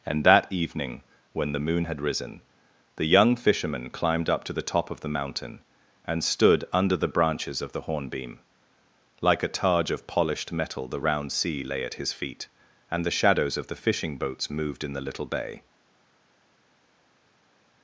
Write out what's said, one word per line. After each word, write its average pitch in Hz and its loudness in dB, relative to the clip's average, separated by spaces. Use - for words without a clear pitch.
And 78 -2
that 95 8
evening, 76 -4
when 73 -2
the 71 -2
moon 82 0
had 78 -4
risen, 64 -6
the 82 0
young 104 8
Fisherman 73 0
climbed 82 0
up 80 0
to - -8
the 80 -2
top - -2
of 78 -8
the 78 -8
mountain, 69 -6
and 85 -2
stood 87 4
under 92 2
the 80 0
branches 76 0
of 69 -8
the 76 -6
hornbeam. 65 -6
Like 87 4
a 85 -2
targe 87 0
of 76 -4
polished 80 -2
metal 80 -4
the 69 -6
round 73 -2
sea 73 -4
lay 65 -6
at 60 -8
his 71 -6
feet, - -10
and 85 -2
the 87 0
shadows 82 2
of 71 -6
the 78 -6
fishing 82 -2
boats 67 -6
moved 73 -4
in 71 -6
the 69 -4
little 67 -8
bay. 57 -6